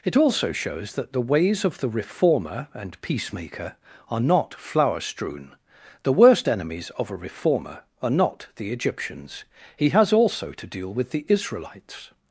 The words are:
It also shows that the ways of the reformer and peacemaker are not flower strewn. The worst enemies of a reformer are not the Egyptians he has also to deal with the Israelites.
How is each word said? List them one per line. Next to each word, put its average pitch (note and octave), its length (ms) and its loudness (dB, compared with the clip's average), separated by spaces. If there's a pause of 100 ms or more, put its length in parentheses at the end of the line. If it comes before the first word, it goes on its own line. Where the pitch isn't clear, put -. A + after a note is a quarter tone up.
It F#3 140 2
also C4 340 4
shows F2 420 -6
that - 200 -6
the B2+ 80 0
ways D#3+ 420 2
of F3 160 0
the B2+ 100 -2
reformer A2+ 840 0
and G2+ 280 -12
peacemaker F2 760 -6 (340)
are A2+ 120 -2
not D3 340 2
flower A#2 460 0
strewn. C#2+ 540 -8 (480)
The C3+ 100 0
worst A3+ 360 8
enemies F2+ 500 -4
of A2 120 -4
a G2+ 60 -6
reformer F#2 680 -4 (180)
are B2 100 -2
not D#3+ 360 0 (100)
the G#2 140 -6
Egyptians - 720 -6 (320)
he D3 140 2
has G3 240 4
also G#3+ 380 2
to - 160 -12
deal F#2 260 -8
with B2 180 -2
the D3+ 160 -4
Israelites. - 840 -4 (200)